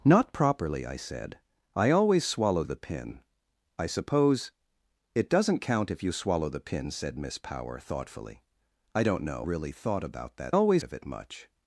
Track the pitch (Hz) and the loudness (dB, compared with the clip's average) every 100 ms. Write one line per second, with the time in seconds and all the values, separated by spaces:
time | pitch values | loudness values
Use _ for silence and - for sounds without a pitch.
0 | 135 196 262 - 143 139 80 69 62 67 | 8 6 6 0 2 2 -2 -4 -6 -8
1 | - 62 55 - _ _ _ 98 113 170 | -8 -10 -10 -14 _ _ _ 2 4 4
2 | 214 185 - - 107 87 69 67 - 71 | 6 4 2 2 2 2 0 -6 -6 -8
3 | 58 57 _ _ _ _ _ - 85 - | -8 -14 _ _ _ _ _ -6 -4 -4
4 | - 147 143 131 - _ _ _ _ _ | 0 4 4 2 -2 _ _ _ _ _
5 | _ 117 - 175 214 175 - 113 104 90 | _ -2 2 2 2 0 0 0 0 -2
6 | 90 - 98 85 78 69 - 73 71 - | -4 -2 -2 0 0 -6 -6 -6 -6 -6
7 | 76 62 69 - - 65 62 62 - 71 | -8 -6 -8 -10 -10 -10 -8 -10 -8 -8
8 | 65 - 55 53 _ _ _ _ _ 107 | -8 -12 -14 -16 _ _ _ _ _ 0
9 | 113 92 76 64 69 82 76 - 117 98 | 2 0 -2 -4 -4 -2 -4 -6 -4 -4
10 | 71 60 64 - 64 190 214 185 62 - | -4 -10 -12 -10 0 2 4 4 0 -10
11 | - 57 - - - _ | -10 -12 -12 -18 -20 _